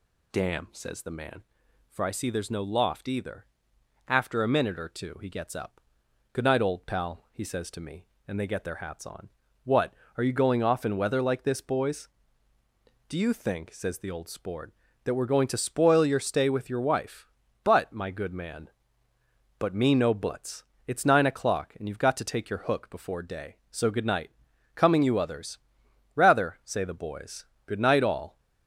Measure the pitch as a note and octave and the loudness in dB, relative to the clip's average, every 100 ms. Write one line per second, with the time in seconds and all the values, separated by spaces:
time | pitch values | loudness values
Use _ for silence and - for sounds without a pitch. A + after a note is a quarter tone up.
0 | _ _ _ G2+ F#2 E2+ - - E2+ F2 | _ _ _ -2 0 -2 -8 -12 -12 -10
1 | - D#2+ D2+ G2+ _ _ _ _ _ - | -10 -10 -12 -16 _ _ _ _ _ -4
2 | F#2+ - B2+ A2 G2 G#2+ G2 A2+ A2 D2+ | -4 -2 -2 -2 -4 -4 -2 0 0 -2
3 | - C3 - - _ _ _ _ _ _ | -6 -6 -6 -16 _ _ _ _ _ _
4 | - C3 - A#2+ A2 D3+ A#2 E2+ E2 - | 0 0 0 -2 2 2 0 -4 -10 -10
5 | F2 - G2 F#2 D#2+ E2 - _ _ _ | -12 -12 -12 -10 -10 -12 -12 _ _ _
6 | _ _ _ - B2+ C3 G2+ F2+ - F#2+ | _ _ _ 0 2 4 2 0 -4 -4
7 | F2 E2 _ - G#2 F#2 E2+ - D#2+ D#2 | -4 -8 _ -10 -8 -6 -8 -12 -12 -14
8 | _ _ - G2+ G2+ G2+ - E2 D#2+ - | _ _ -8 -6 -4 -4 -6 -8 -10 -12
9 | - - - _ _ _ B2 C3 E2+ _ | -14 -16 -18 _ _ _ 2 2 2 _
10 | _ - B2+ C3 C3 A#2+ A2+ B2 A2+ G2+ | _ -2 0 4 4 4 4 2 0 0
11 | G2+ C3 B2+ B2+ C#3 C3 - C3 C3+ D3 | 0 0 0 0 0 -2 -2 -2 -2 -6
12 | - _ _ _ _ _ _ _ _ _ | -14 _ _ _ _ _ _ _ _ _
13 | _ D#3+ A3+ A#3 - F2 - - F#2+ F2 | _ -2 0 0 -2 -4 -8 -6 -6 -4
14 | F#2+ E2+ E2+ - - E2+ D#2+ _ _ _ | -8 -8 -10 -12 -8 -8 -10 _ _ _
15 | - B2+ B2 C#3 C3 A#2+ - - E3 D#3+ | -2 -2 2 2 2 -2 -4 4 6 6
16 | D3+ C#3 - D3 C3+ C3+ - B2 C3 C3 | 4 2 0 0 2 0 -4 -4 0 -2
17 | - - _ _ _ _ - A3 - A2+ | -4 -18 _ _ _ _ 4 4 4 -6
18 | G2 G2 G2 F2+ E2+ D#2 D#2 _ _ _ | -6 -4 -6 -6 -8 -12 -16 _ _ _
19 | _ _ _ _ _ _ G#2 G2 C3 C3+ | _ _ _ _ _ _ -4 2 4 6
20 | A#2+ G#2+ F#2+ - - - _ _ - B2 | 4 2 -2 -6 -14 -16 _ _ -10 -2
21 | C#3 C#3 C#3 - B2 E2+ C#2 - G#2 G#2 | 4 4 4 0 0 0 -4 -10 -10 0
22 | C3 - A2+ A#2+ - G2 - G#2 - - | 0 0 -6 -6 -6 -8 -4 -4 -6 -14
23 | - F2+ E2+ E2 D2 _ _ - A2+ A2+ | -8 -10 -8 -12 -12 _ _ -2 0 0
24 | A2 F#2 - _ _ _ _ - E3 E3 | 0 -2 -4 _ _ _ _ 2 4 6
25 | C3+ G#2+ E2 D2 - - _ _ _ _ | 4 2 0 -6 -12 -16 _ _ _ _
26 | _ - F#3 B2+ E2+ - - G#2 F#2 E2+ | _ 4 6 6 2 -6 -8 -4 -4 -6
27 | E2 C#2 - - - _ - G2+ B2 C#3+ | -10 -10 -14 -18 -20 _ -8 0 4 4
28 | A#2+ C#2+ C#2+ _ _ _ | 4 0 -6 _ _ _